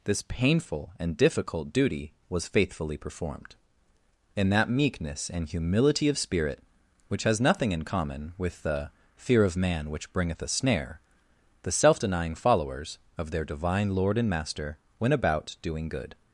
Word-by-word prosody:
This 100 +1 0
painful 130 - 0
and 85 -1 -4
difficult 75 0 +2
duty 80 - 0
was - - -3
faithfully 75 -3 0
performed. - - -10 0.8
In 100 -2 +2
that 110 +3 +4
meekness 115 - -1
and 85 -2 -5
humility 115 - +3
of 145 - 0
spirit 85 - -1 0.4
which 100 0 -3
has 110 0 +3
nothing 145 - +4
in 80 -2 -3
common 75 -2 -5
with 90 -1 -5
the 75 -2 -3 0.3
"fear 115 -4 +5
of 95 -3 +1
man, 85 -5 -1
which 75 0 -8
bringeth 85 -2 -2
a - - -6
snare," - - 0 0.6
the - - -6
self 155 +1 +7
denying 85 -3 -2
followers 75 - +1 0.2
of 80 -2 -6
their 80 -2 -2
Divine 90 +8 -1
Lord 95 +2 +1
and 120 -2 +2
Master 75 -2 -4 0.2
"went - - +2
about 75 -1 +1
doing 80 -1 -5
good." - - -9
85 Hz, 160 wpm, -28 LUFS, 75-110 Hz, 0.8 s, self